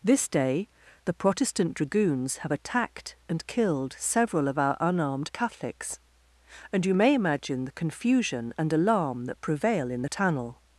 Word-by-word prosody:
This 265 +4 +5
day 145 +5 +1 0.4
the 180 - 0
Protestant 195 0 +1
dragoons 150 -6 +1
have 160 - -7
attacked 230 - -3
and 165 -1 -4
killed 150 - 0
several 200 -12 +2
of 140 - -3
our 140 0 +2
unarmed 155 -4 0
Catholics, 235 - -5 0.7
and 190 -2 +1
you 190 - +3
may 225 +9 +7
imagine 145 - 0
the 135 - -11
confusion 160 - 0
and 160 -1 0
alarm 160 - +2
that - - -9
prevail 160 - 0
in 125 +2 -4
the 135 - -2
tunnel. 145 -9 -1
160 Hz, 150 wpm, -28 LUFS, 135-205 Hz, 0.7 s, may